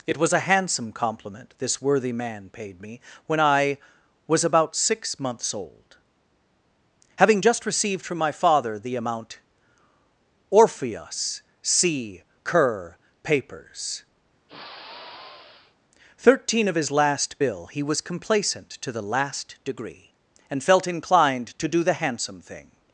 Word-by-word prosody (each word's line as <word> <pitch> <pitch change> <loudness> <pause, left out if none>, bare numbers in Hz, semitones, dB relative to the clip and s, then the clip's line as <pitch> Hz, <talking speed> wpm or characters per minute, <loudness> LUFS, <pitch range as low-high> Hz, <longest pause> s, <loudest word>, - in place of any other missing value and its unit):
It 160 - -2
was 165 +2 +2
a 175 - +5
handsome 175 - +1
compliment 110 -3 -7
this 130 -1 -2
worthy 135 -2 0
man 115 -5 -8
paid 100 -3 -15
me 110 +4 -15 0.3
when 155 0 -1
I. 140 -2 +4 0.5
was 160 +1 +3
about 165 -1 +3
six 225 -7 0
months 125 -4 -4
old. - - -14 1.2
Having 195 +1 +6
just 235 +2 +3
received 205 -3 -1
from 175 - -6
my 155 -2 0
father 135 - +2
the 125 +4 -7
amount 115 -2 -7 1.1
ORPHEUS 230 - +2 0.2
C. 130 - +1 0.2
KERR - - +1 0.3
PAPERS. - - -4 2.1
Thirteen 235 -4 +4
of 175 - -3
his 150 -3 0
last 145 -1 +1
bill, 90 -11 -2
he 145 +10 -7
was 150 +1 -1
complacent 205 +3 -2
to 135 - -6
the 115 -2 -7
last 135 +7 -4
degree, - - -11 0.4
and 140 -2 -5
felt 185 +4 +5
inclined 150 - +2
to 160 - -3
do 170 +2 +1
the 175 -4 0
handsome 100 -7 -4
thing. - - -19
145 Hz, 130 wpm, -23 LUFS, 120-180 Hz, 2.1 s, Having